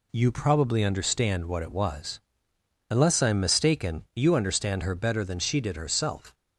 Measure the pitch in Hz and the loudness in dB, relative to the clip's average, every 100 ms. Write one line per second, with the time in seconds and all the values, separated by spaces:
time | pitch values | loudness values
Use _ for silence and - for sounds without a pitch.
0 | _ 113 120 - 147 151 127 113 101 95 | _ 0 0 2 2 2 2 2 2 0
1 | - - 113 92 85 87 80 85 101 76 | -2 0 0 0 -2 -6 -4 -2 -2 -4
2 | - - _ _ _ _ _ _ _ 117 | -12 -14 _ _ _ _ _ _ _ 4
3 | 160 - 123 104 92 - 156 156 90 80 | 4 4 2 2 2 2 2 2 -2 -6
4 | - - 147 156 95 - 104 95 87 90 | -10 0 2 2 0 -2 -2 -2 -4 -2
5 | 113 113 95 87 - 147 110 85 82 - | -2 -2 -4 -4 -2 -2 -2 -6 -4 -4
6 | 156 90 - _ _ | -4 -8 -16 _ _